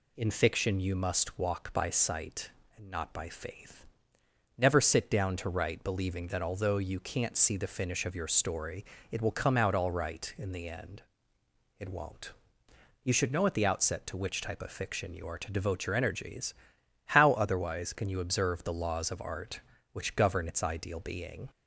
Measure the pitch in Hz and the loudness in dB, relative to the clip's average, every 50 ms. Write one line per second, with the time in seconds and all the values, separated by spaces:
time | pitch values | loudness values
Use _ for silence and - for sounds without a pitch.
0 | _ _ _ - 117 107 - - - 117 - - - 117 101 95 92 95 95 90 | _ _ _ -2 -2 -2 2 4 4 4 4 4 0 2 2 2 0 0 0 0
1 | 92 90 87 - - - - - 92 87 87 - _ - - - 82 85 - - | 0 0 0 0 -2 -2 -2 -2 -2 -2 -2 -4 _ -2 -2 -2 0 0 2 0
2 | - - 82 80 78 - - - - - - - - _ _ - 104 95 92 82 | 0 0 0 -4 -6 -8 -10 -12 -12 -12 -18 -20 -20 _ _ -18 -14 -6 -4 -4
3 | 80 - - 82 78 80 - - - - - - - - - - - - _ _ | -4 -4 -6 -8 -8 -8 -10 -10 -10 -10 -10 -10 -20 -20 -20 -20 -20 -20 _ _
4 | _ _ _ _ _ _ _ _ _ _ _ - 120 135 151 143 - - - 127 | _ _ _ _ _ _ _ _ _ _ _ 4 6 8 8 8 6 8 6 4
5 | - - - 104 95 95 92 92 - 98 85 90 82 82 82 - - 98 92 92 | 4 4 2 2 4 2 0 -2 -2 -2 0 0 0 -2 -4 -4 -4 -4 -2 0
6 | 95 92 87 90 87 87 98 92 87 85 92 95 107 104 101 101 98 92 95 90 | -2 -2 -2 -4 -6 -4 -4 -4 -2 -2 -2 0 2 2 2 2 0 -2 -4 -4
7 | - - - 127 120 - - - - - 104 95 98 - - - 98 90 90 - | -6 -4 -2 -2 -2 -2 2 2 2 2 2 -2 -2 -4 -4 -4 -4 -4 -2 -4
8 | - 90 90 90 80 78 - - - 95 82 80 78 80 82 95 - - - - | -4 -4 -4 -4 -4 0 0 0 2 0 -2 -4 -6 -6 -8 -10 -12 -14 -20 -20
9 | - - - 113 110 110 - - - 139 127 123 113 98 95 95 90 90 87 87 | -12 -8 -6 0 0 0 0 2 0 2 4 4 4 4 4 2 2 0 0 -2
10 | 80 78 87 - - - - - 107 95 90 87 85 85 82 87 - 92 98 - | -2 -4 -6 -8 -12 -12 -10 -8 -8 -6 -6 -6 -8 -8 -10 -10 -12 -14 -16 -16
11 | - _ _ _ _ _ _ _ _ _ _ _ _ _ _ _ 104 98 92 85 | -18 _ _ _ _ _ _ _ _ _ _ _ _ _ _ _ -10 -8 -8 -8
12 | 80 80 - - - - - - _ _ _ _ _ - - - - _ _ _ | -8 -10 -12 -14 -16 -16 -16 -20 _ _ _ _ _ -20 -20 -20 -20 _ _ _
13 | _ 131 123 - 139 120 131 160 202 190 - 110 104 95 95 - - - 90 - | _ 0 2 2 2 2 2 2 2 2 4 4 4 4 4 2 0 0 0 -2
14 | - - - 92 98 92 - - - - - - 87 - - - 95 - - - | -6 -8 -6 -4 -4 -2 -4 -4 -6 -6 -6 -8 -8 -12 -6 -8 -6 -6 -6 -8
15 | 95 90 85 85 85 85 82 82 - - 95 98 95 104 92 90 - - 95 117 | -8 -8 -10 -10 -8 -8 -8 -8 -8 -4 -2 0 2 2 0 0 0 0 0 2
16 | 131 110 90 - - - 98 120 - - - - - - _ _ _ _ _ _ | 2 2 0 -2 -8 -10 -8 -8 -8 -8 -10 -12 -20 -20 _ _ _ _ _ _
17 | _ - - 147 151 147 120 110 107 95 98 90 87 85 82 85 90 - - - | _ 6 8 10 10 10 8 4 2 2 2 0 0 -2 -4 -4 -6 -6 -6 -4
18 | 113 101 95 92 90 87 - 104 95 90 87 85 - 92 85 85 85 82 82 82 | -4 -2 -2 -2 -2 0 0 2 2 2 0 -2 -4 -6 -4 -2 -2 -2 -2 -2
19 | 80 - 92 92 - 82 82 80 - - - - - _ - _ _ _ _ - | -2 -4 -6 -6 -6 -8 -6 -8 -8 -10 -12 -14 -14 _ -20 _ _ _ _ -6
20 | - - - - 110 95 - 92 85 80 - - - 80 82 85 - 85 82 82 | -6 -4 4 4 4 4 4 2 -2 -2 -4 -2 -2 -2 -4 -4 -6 -8 -8 -8
21 | - - - 90 85 80 78 78 - 127 _ _ _ | -6 -6 -8 -6 -8 -10 -10 -12 -12 -14 _ _ _